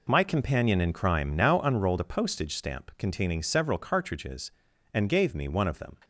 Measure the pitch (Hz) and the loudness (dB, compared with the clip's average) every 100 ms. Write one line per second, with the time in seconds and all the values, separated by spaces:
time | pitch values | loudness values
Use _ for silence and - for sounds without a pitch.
0 | - 143 190 156 127 127 120 92 85 82 | 4 2 4 0 2 2 4 4 2 2
1 | 95 82 71 76 123 175 143 120 95 90 | 2 2 0 2 2 2 2 0 2 0
2 | - - 220 - 80 - 71 67 - - | -2 -2 -4 -4 -6 -6 -6 -8 -12 -6
3 | 98 - 92 82 - 156 156 98 - 185 | -4 -2 -2 -2 -2 -2 0 -2 0 -2
4 | 175 73 - 67 - _ _ _ _ 113 | -2 -8 -8 -12 -14 _ _ _ _ -2
5 | 101 180 196 76 69 85 92 78 - 82 | 2 2 0 -2 -2 0 0 -2 -12 -16